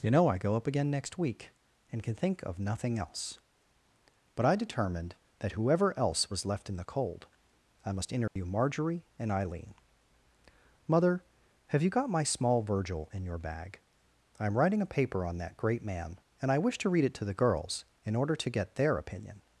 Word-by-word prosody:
You 110 - +1
know 170 +8 +8
I 95 - +2
go 100 +2 +1
up 115 - -1
again 145 0 +1
next 140 +3 -3
week, 155 - -3 0.4
and 115 - -5
can 115 +1 -4
think 185 - -1
of 95 -2 -7
nothing 115 +4 -2
else. 105 - -5 1.0
But - - +3
I 185 - +7
determined 95 - -3 0.3
that - - -3
whoever 160 - +3
else 120 - +3
was 100 -4 -3
left 100 +1 -3
in 100 - -5
the 90 - -7
cold, - - -4 0.6
I - - -3
must 95 -2 -4
interview 110 -6 -2
Marjorie 140 - 0 0.2
and 115 -2 -2
Eileen. 95 -3 -3 1.1
Mother, 180 +2 +5 0.4
have 145 +1 +2
you 185 - +4
got 250 +6 +2
my 160 -2 +2
small 125 -4 +3
Virgil 95 -6 -3
in 95 -2 -6
your 85 -2 -6
bag? 80 +3 -9 0.6
I 105 - 0
am 105 +3 0
writing 185 +9 +5
a 195 - 0
paper 125 - 0
on 85 0 -4
that 85 -1 -8
great 115 +1 0
man, 90 -3 -7 0.2
and 135 0 +2
I 135 - +5
wish 245 +11 +2
to 210 - +2
read 170 -6 +5
it 130 - 0
to 105 - -5
the 100 -1 -4
girls 120 -3 +2 0.2
in 110 - -2
order 140 +6 +2
to 140 - -2
get - - -3
their - - +4
opinion." - - -11
115 Hz, 200 wpm, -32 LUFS, 95-150 Hz, 1.1 s, know